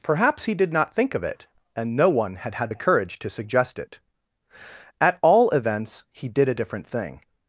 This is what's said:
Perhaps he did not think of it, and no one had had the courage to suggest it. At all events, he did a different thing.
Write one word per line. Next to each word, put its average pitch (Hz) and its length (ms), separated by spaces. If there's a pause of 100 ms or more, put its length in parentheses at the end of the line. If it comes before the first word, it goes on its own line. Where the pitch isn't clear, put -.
Perhaps 214 420
he 220 80
did 180 200
not 156 200
think 262 200
of 90 100
it, - 240 (280)
and 117 200
no 156 140
one 110 260
had 104 200
had 117 160
the 110 80
courage 110 460
to 107 100
suggest 120 480
it. - 200 (1000)
At 175 220
all 214 280
events, 110 640
he - 160
did 131 200
a 127 60
different 110 340
thing. 78 360 (260)